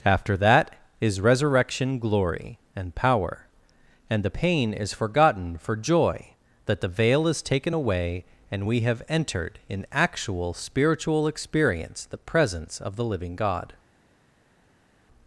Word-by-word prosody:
After - - +3
that - - +6 0.2
is 105 -4 0
resurrection 130 +1 +3
glory 105 0 -2 0.2
and 90 -4 -9
power, - - +1 0.6
and 110 -2 0
the 100 - -2
pain 155 - 0
is 105 -2 -5
forgotten 105 - +2
for 110 +7 -3
joy 160 +10 +1 0.4
that - - 0
the - - -2
veil 115 - +3
is 160 -4 0
taken 135 +6 -1
away 90 - -2 0.3
and 100 +1 -4
we 120 +2 +1
have 120 +1 0
entered 160 -2 -3
in 95 -1 -8
actual 90 -2 -1
spiritual 155 - 0
experience 150 - -1
the - - -13
Presence 90 - -1
of 100 -1 -9
the 120 - -2
living 90 -5 -6
God. - - -3
115 Hz, 135 wpm, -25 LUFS, 95-145 Hz, 0.6 s, that